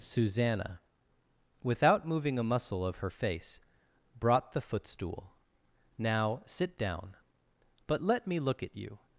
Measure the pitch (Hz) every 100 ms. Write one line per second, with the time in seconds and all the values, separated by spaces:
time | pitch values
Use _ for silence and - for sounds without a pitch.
0 | - - 110 101 120 107 - 87 _ _
1 | _ _ _ _ _ _ 127 117 151 202
2 | 160 160 143 127 113 123 - 92 92 -
3 | 95 - 110 80 - - _ _ _ _
4 | _ - 117 127 - 147 - 107 - -
5 | 87 - 92 _ _ _ _ _ _ -
6 | 110 110 110 117 - - - - 101 82
7 | 95 - _ _ _ _ _ _ - 151
8 | 185 240 - 170 135 - - - 104 104
9 | _